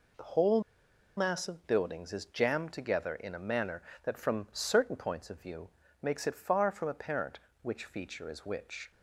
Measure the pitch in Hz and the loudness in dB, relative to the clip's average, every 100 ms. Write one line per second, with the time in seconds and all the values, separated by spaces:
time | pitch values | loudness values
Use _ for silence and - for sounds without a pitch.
0 | _ - - - 190 220 - _ _ _ | _ -16 0 4 6 4 2 _ _ _
1 | _ - 185 175 - 170 - 110 87 82 | _ 0 0 0 -4 -8 2 4 4 -4
2 | 90 101 - - 120 147 165 - 123 90 | -6 -8 -6 2 4 4 -2 -8 0 0
3 | 87 80 101 87 98 120 101 85 - - | 0 -6 -6 -6 -2 0 0 -4 -10 -6
4 | - - - 110 101 - - 220 254 - | -6 -2 0 0 -4 -6 4 4 4 -4
5 | - 82 - 90 90 82 90 _ _ _ | -4 -4 -8 -12 -10 -10 -12 _ _ _
6 | 143 143 - - - 190 202 - 156 - | -4 0 -2 -4 0 4 4 2 -4 -4
7 | - 143 73 - _ _ 120 107 - 104 | -2 -2 -2 -8 _ _ -4 -4 -6 -8
8 | 87 - 82 76 98 92 - - - _ | -8 -8 -8 -8 -4 -4 -4 -14 -14 _